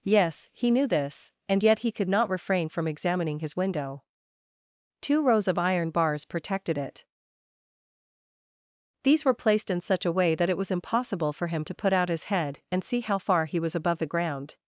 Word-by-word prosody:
Yes, 195 Hz, -6 st, +2 dB
he 240 Hz, 0 st, 0 dB
knew 265 Hz, +4 st, +3 dB
this, 145 Hz, -, -2 dB, 0.2 s
and 195 Hz, +1 st, +2 dB
yet 220 Hz, 0 st, +6 dB
he 235 Hz, -1 st, -1 dB
could 200 Hz, -3 st, -3 dB
not 210 Hz, +3 st, +3 dB
refrain 185 Hz, -2 st, -1 dB
from 165 Hz, 0 st, -3 dB
examining 160 Hz, 0 st, -2 dB
his 155 Hz, 0 st, -6 dB
window. 150 Hz, -8 st, -3 dB, 1.0 s
Two 295 Hz, +2 st, +2 dB
rows 225 Hz, -8 st, +3 dB
of 180 Hz, -, +1 dB
iron 175 Hz, -2 st, +1 dB
bars 155 Hz, -3 st, 0 dB
protected 170 Hz, -1 st, -3 dB
it. 140 Hz, -2 st, -7 dB, 2.0 s
These 300 Hz, +3 st, +4 dB
were 260 Hz, -2 st, +4 dB
placed 215 Hz, -2 st, +2 dB
in 180 Hz, -2 st, -1 dB
such 185 Hz, +1 st, 0 dB
a 170 Hz, -, +2 dB
way 175 Hz, -1 st, +3 dB
that 175 Hz, +2 st, +1 dB
it 180 Hz, -, +1 dB
was 195 Hz, +1 st, -2 dB
impossible 185 Hz, -3 st, -1 dB
for 170 Hz, +4 st, -4 dB
him 165 Hz, -2 st, -3 dB
to 185 Hz, -, -6 dB
put 195 Hz, 0 st, 0 dB
out 180 Hz, -1 st, +3 dB
his 165 Hz, -2 st, -1 dB
head 160 Hz, -9 st, -2 dB
and 185 Hz, +1 st, 0 dB
see 245 Hz, -1 st, 0 dB
how 205 Hz, -4 st, -1 dB
far 185 Hz, -4 st, +1 dB
he 165 Hz, +2 st, -3 dB
was 165 Hz, 0 st, -2 dB
above 170 Hz, 0 st, 0 dB
the 160 Hz, -, -2 dB
ground. 150 Hz, -3 st, -3 dB
180 Hz, 195 wpm, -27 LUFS, 160-200 Hz, 2.0 s, yet